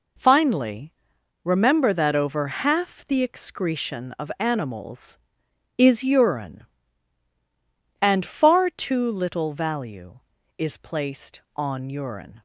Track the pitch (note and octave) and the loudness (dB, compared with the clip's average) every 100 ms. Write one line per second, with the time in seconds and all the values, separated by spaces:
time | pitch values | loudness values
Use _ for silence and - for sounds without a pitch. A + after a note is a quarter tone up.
0 | _ _ C4 C#4 D#4 E3+ A2+ G#2 D3+ _ | _ _ 4 6 4 0 -2 -6 -12 _
1 | _ _ _ _ E3+ F#3 A3+ D#4+ B3 F3 | _ _ _ _ -2 2 4 4 2 2
2 | D3+ C#3+ C#3+ D3+ C#3+ - C#4 D#4+ F4+ - | 2 2 0 -2 -4 -2 0 0 -4 -14
3 | - C4+ B3+ - - - F3 D#3+ - B2+ | -4 -2 -2 -6 -12 -6 -4 -4 -6 -8
4 | B2+ - D3 - A#3 A3+ C#3 A2+ F#2+ A#2+ | -10 -8 -8 -4 -2 0 -2 -6 -10 -12
5 | - - _ _ _ _ _ - B3+ A#3+ | -14 -18 _ _ _ _ _ 6 6 6
6 | C4 C#4 A3+ B2 G2 - - _ _ _ | 2 4 4 0 -8 -16 -20 _ _ _
7 | _ _ _ _ _ _ _ _ _ _ | _ _ _ _ _ _ _ _ _ _
8 | G3+ G3 F3 - D4+ F4 F#4 - - B3+ | 2 2 -2 4 6 6 2 -2 -2 0
9 | A#3+ G3+ F3+ F3 D#3 D3 D#3+ D3+ A#2+ G2+ | 0 -2 -4 -2 -4 -2 -4 -4 -8 -12
10 | F2+ A#2 _ _ _ - D#3 - - D#3 | -16 -20 _ _ _ -6 -6 -6 -6 -6
11 | C#3+ C#3 - - _ - C#3+ C3 C3 C#3+ | -4 -8 -14 -16 _ -6 -4 -4 -6 -6
12 | C3+ G2+ - G#2 | -8 -8 -12 -20